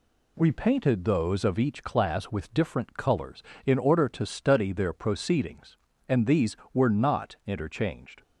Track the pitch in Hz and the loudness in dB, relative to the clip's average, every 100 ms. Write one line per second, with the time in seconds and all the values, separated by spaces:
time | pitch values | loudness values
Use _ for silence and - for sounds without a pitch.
0 | _ _ _ - 165 - 220 269 147 104 | _ _ _ 0 0 2 0 2 2 2
1 | 90 92 82 95 107 90 139 - - 123 | 2 2 2 0 0 2 -2 -2 -4 0
2 | 95 85 - 104 - 151 165 131 110 - | 0 -2 -4 -8 -4 -4 -2 -4 -6 -6
3 | - 98 67 - - - - 131 131 165 | -2 -2 -4 -16 -20 -6 0 2 2 2
4 | 131 - 101 - - 135 98 95 92 - | 0 -2 -8 -4 2 2 2 -2 -4 -2
5 | 110 98 - 170 82 - - _ _ _ | -4 -4 0 -2 -2 -10 -20 _ _ _
6 | - 127 113 156 110 - - 127 127 104 | -2 0 2 2 2 -4 -6 0 2 2
7 | 135 120 - - - 101 78 - 104 62 | 2 0 -6 -14 -8 -6 -6 -4 -4 -6
8 | 65 - _ _ | -18 -20 _ _